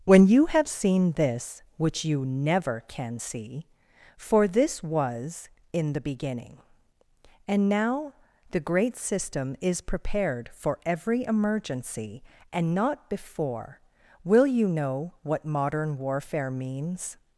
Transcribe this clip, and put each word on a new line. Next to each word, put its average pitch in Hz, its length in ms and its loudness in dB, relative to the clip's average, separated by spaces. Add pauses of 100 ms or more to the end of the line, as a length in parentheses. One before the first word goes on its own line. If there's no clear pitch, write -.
"When 190 240 10
you 262 200 8
have 311 200 2
seen 185 440 0
this 127 500 -2 (160)
which 160 260 -2
you 147 220 -2
never 139 640 -2
can 120 320 -10
see, 123 500 -12 (500)
for 208 300 2
this 233 360 0
was 143 680 -4 (240)
'In 156 200 0
the 135 80 -4
beginning,' 127 580 -8 (880)
and 202 220 4
now 240 440 0 (380)
the 175 100 -2
great 185 360 0
System 139 640 -4
is 180 200 -2
prepared 160 720 -2
for - 320 -4
every 226 400 -2
emergency 202 1000 -4 (280)
and 170 220 0
not 240 380 -2
before, 139 720 -8 (440)
will 226 220 6
you 233 200 2
know 151 460 -2 (100)
what 151 220 -2
modern 151 540 -2
warfare 135 520 -4
means." 131 680 -6 (200)